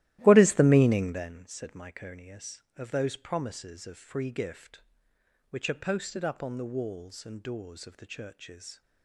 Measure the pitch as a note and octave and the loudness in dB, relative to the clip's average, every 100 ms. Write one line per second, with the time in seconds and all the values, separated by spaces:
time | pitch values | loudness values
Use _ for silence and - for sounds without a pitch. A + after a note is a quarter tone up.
0 | _ _ G#3 G#3 F#3 - C#3+ C#3 B2+ G#2+ | _ _ 8 10 10 6 8 8 6 4
1 | F#2 F2 E2+ E2+ F2+ - - G2 F2 - | -2 -6 -10 -14 -18 -16 -16 -14 -18 -16
2 | F#2+ F2+ F2+ G#2 - - _ - A#2+ C#3+ | -16 -16 -18 -18 -18 -18 _ -18 -6 -2
3 | C3+ - - E3+ B2 - F#2 E2+ F#2 F2 | -2 -6 -8 -6 -6 -10 -16 -16 -18 -18
4 | - C#3 C3 B2 F#2+ E2 - - _ _ | -10 -8 -6 -6 -8 -10 -20 -20 _ _
5 | _ _ _ _ _ C3+ - C#3+ - G3 | _ _ _ _ _ -10 -8 -8 -6 -6
6 | - F#3+ E3+ - C3+ B2 A#2+ B2+ A2+ F#2 | -8 -8 -8 -8 -10 -8 -8 -6 -8 -10
7 | F2+ - A2 A2 B2 A#2+ F2+ E2+ - F2 | -16 -18 -16 -14 -10 -12 -12 -18 -20 -20
8 | - - G#2 - - F2 - - _ _ | -18 -16 -16 -18 -20 -20 -20 -20 _ _